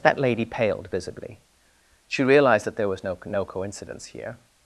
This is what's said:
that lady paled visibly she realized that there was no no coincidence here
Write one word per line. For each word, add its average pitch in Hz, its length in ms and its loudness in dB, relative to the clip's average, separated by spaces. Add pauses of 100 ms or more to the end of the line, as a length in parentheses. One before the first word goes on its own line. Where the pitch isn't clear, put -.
that - 160 4
lady 120 280 0
paled 101 440 -2
visibly - 500 -8 (680)
she - 160 -2
realized 131 420 6
that 107 100 -4
there 104 140 0
was 95 140 -4
no 92 220 -4
no 101 200 -2
coincidence - 600 -10
here - 320 -14 (280)